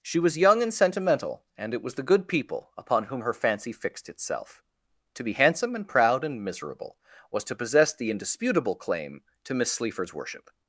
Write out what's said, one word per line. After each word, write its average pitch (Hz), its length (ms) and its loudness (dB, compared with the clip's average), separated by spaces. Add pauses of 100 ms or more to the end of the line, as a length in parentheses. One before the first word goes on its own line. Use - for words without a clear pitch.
She - 180 -4
was 165 180 2
young 202 260 6
and 226 100 -2
sentimental, 185 680 0 (140)
and 110 160 -4
it 120 80 -2
was 127 140 -8
the 139 80 -4
good 185 240 4
people - 500 -4
upon 110 280 0
whom 123 160 -8
her 113 120 0
fancy 110 380 0
fixed - 380 -8
itself. - 540 -8 (520)
To - 80 -10
be 113 100 -2
handsome 170 440 2
and 208 140 -8
proud 123 360 4
and 135 200 -6
miserable, 82 540 -8 (340)
was 104 140 -2
to 117 100 -6
possess 139 400 4
the 110 160 -4
indisputable 123 640 -2
claim 73 460 -6 (240)
to - 80 -8
Miss 123 180 0
Sleaford's 98 420 -4
worship. - 360 -12 (200)